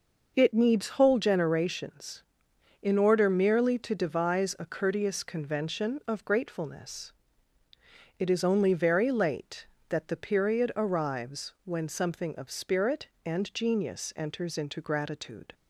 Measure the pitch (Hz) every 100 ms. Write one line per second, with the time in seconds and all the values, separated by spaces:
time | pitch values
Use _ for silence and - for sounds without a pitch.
0 | _ _ _ - 254 220 233 226 - -
1 | 269 254 214 190 165 160 175 - - _
2 | - - _ _ _ _ _ _ 202 202
3 | 208 220 202 185 196 226 247 247 - 208
4 | 170 165 170 185 190 - 170 - 196 202
5 | 202 185 - 170 143 151 160 - 214 285
6 | - 214 - 208 277 - 147 139 - -
7 | - _ _ _ _ _ _ - _ -
8 | - _ 180 180 180 202 190 175 170 175
9 | 254 240 170 117 - - - _ _ 160
10 | - 165 - 202 202 226 240 - 214 175
11 | 147 131 120 143 - _ 190 170 156 -
12 | 175 - 170 - 135 - - 185 208 302
13 | - _ 170 170 202 - 226 226 147 -
14 | - - 156 - 175 160 147 - 156 151
15 | 147 151 - 107 82 -